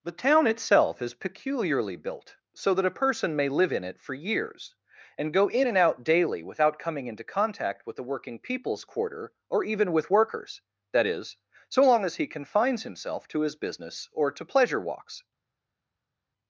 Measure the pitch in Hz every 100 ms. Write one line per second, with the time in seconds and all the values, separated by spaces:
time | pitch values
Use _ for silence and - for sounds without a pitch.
0 | 170 - 262 311 269 226 - 190 95 -
1 | 120 - 185 - 262 277 185 135 104 85
2 | 92 78 - - _ - 196 185 185 185
3 | 269 233 180 151 143 143 180 117 92 92
4 | - 135 175 202 85 - - _ _ -
5 | - - 156 165 202 220 262 196 170 127
6 | 123 170 165 90 85 110 156 151 170 151
7 | 123 110 117 190 220 208 107 101 - -
8 | 123 135 - 117 - - 139 104 - -
9 | 92 - 113 _ _ 196 214 208 190 160
10 | - 202 - - - - _ _ _ 120
11 | 104 85 - - _ _ _ - 269 233
12 | 190 - 147 147 147 202 254 233 123 90
13 | 92 82 _ 151 151 127 98 - 123 -
14 | - - 143 - - 262 240 135 87 73
15 | - - _ _ _ _ _ _ _ _
16 | _ _ _ _